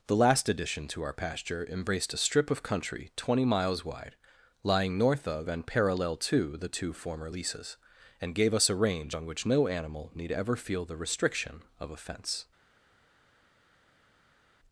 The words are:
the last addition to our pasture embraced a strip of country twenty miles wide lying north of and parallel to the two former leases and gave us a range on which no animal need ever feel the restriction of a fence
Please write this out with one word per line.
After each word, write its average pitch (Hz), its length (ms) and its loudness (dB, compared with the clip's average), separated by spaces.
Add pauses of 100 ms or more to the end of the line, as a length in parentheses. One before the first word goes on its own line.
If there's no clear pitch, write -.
the 104 80 4
last 120 340 6
addition 80 400 -2
to 82 140 -6
our 71 100 -4
pasture 85 560 -6
embraced 92 440 -2
a - 40 -4
strip - 340 2
of - 120 -2
country - 520 -4
twenty 127 300 2
miles 92 400 2
wide - 300 -10 (480)
lying 95 340 4
north 127 300 4
of 80 220 -2
and 85 180 -4
parallel 92 500 2
to 127 420 0
the 90 120 -6
two 87 240 -4
former 80 360 -8
leases - 480 -8 (440)
and 90 140 -4
gave 107 200 4
us 107 160 4
a 98 60 2
range 87 400 0
on 82 120 -6
which 80 200 -6
no 127 220 4
animal 78 460 -4
need 85 180 -4
ever 98 240 2
feel 90 300 -2
the 82 120 -8
restriction - 640 -2 (180)
of 73 120 -8
a - 60 -12
fence - 480 -8 (2250)